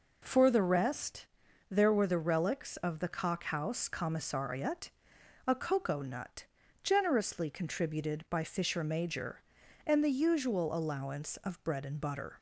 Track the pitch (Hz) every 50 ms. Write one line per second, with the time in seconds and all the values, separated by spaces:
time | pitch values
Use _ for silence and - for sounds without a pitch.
0 | _ _ _ _ - - - 262 262 262 226 226 190 175 180 175 196 254 294 -
1 | - - - - - _ _ _ _ _ _ _ _ _ 190 196 208 214 214 202
2 | 202 175 180 170 156 165 165 160 165 190 277 - - - - - - 175 160 160
3 | - 170 - - - 175 170 - - - - 147 151 190 240 - - - - -
4 | 180 160 160 156 - - - 135 139 131 131 131 139 240 339 - - - _ _
5 | _ _ - - - - - - - - 254 254 - - 381 381 - - 151 143
6 | 143 131 127 123 - - _ - - _ _ _ _ _ _ _ - - 381 403
7 | 392 359 285 233 - - - - 170 147 - - 180 151 - - 175 156 156 156
8 | 147 156 151 156 156 _ - 160 160 - - - 180 - - 175 156 151 160 165
9 | 175 170 - - - - - - _ _ _ _ - - - _ - 320 302 294
10 | 294 302 269 262 311 339 339 302 254 254 208 180 170 156 - 170 160 156 147 135
11 | 135 139 139 143 147 - - - - 190 175 - _ 165 147 139 143 135 147 151
12 | - 147 143 131 - - - -